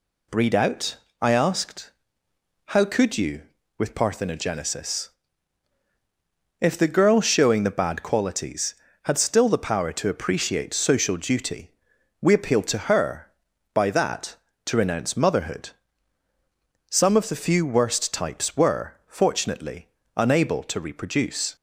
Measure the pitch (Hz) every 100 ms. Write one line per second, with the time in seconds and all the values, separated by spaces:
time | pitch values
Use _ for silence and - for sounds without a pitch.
0 | _ _ _ 107 117 101 139 - - -
1 | _ _ 120 120 156 185 - - - _
2 | _ _ _ _ _ _ - 208 202 -
3 | 247 - 82 73 - _ _ _ 113 -
4 | 113 92 92 80 90 78 - - - -
5 | - _ _ _ _ _ _ _ _ _
6 | _ _ _ _ _ _ 170 156 165 170
7 | 202 226 - - 131 110 101 - 87 82
8 | - 113 98 - - - - - _ _
9 | - 147 - 226 240 175 - 107 82 -
10 | 104 90 - - - 87 - - - 131
11 | - 90 - 127 - - - _ _ _
12 | _ _ 160 202 - 120 - 107 - 208
13 | 73 78 - _ _ _ _ - 101 131
14 | 117 58 - - _ _ - 117 95 85
15 | 67 - 170 139 80 71 - _ _ _
16 | _ _ _ _ _ _ _ _ _ -
17 | 185 214 202 147 - 175 156 117 120 -
18 | - - 80 69 - - 156 67 - _
19 | _ - 190 - - - 76 - _ _
20 | _ - 117 151 139 73 - 101 80 -
21 | 92 - 120 - - -